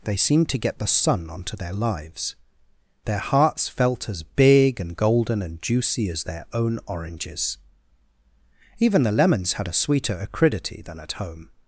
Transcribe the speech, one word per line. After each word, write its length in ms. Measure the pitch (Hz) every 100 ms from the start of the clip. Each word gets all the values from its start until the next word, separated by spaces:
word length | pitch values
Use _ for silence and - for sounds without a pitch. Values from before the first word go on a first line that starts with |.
They 120 | -
seemed 340 | 101 - 151 165
to 80 | 120
get 220 | 110 -
the 80 | 107
sun 420 | - - 104 80
onto 260 | 85 90
their 180 | - 85
lives. 640 | 98 117 85 78 - - - _ _ _ _ _ _
Their 140 | - 104
hearts 480 | - 139 156 - -
felt 420 | - 127 123 -
as 140 | 92
big 560 | 78 - 135 139 135 120
and 160 | 85
golden 460 | 85 107 117 113 107
and 200 | 85 80
juicy 480 | - 123 - - 101
as 140 | 82
their 220 | - 82 -
own 260 | 113 117 113
oranges. 720 | - 87 82 82 - 85 - - - _ _ _ _ _ _ _ _ _ _ -
Even 240 | 233 196
the 80 | 117
lemons 420 | 107 180 117 92
had 140 | - 92
a 60 |
sweeter 440 | - - 143 - 90
acridity 640 | 98 - 160 95 - -
than 180 | - 82
at 140 | 78
home. 400 | - 92 82 82 _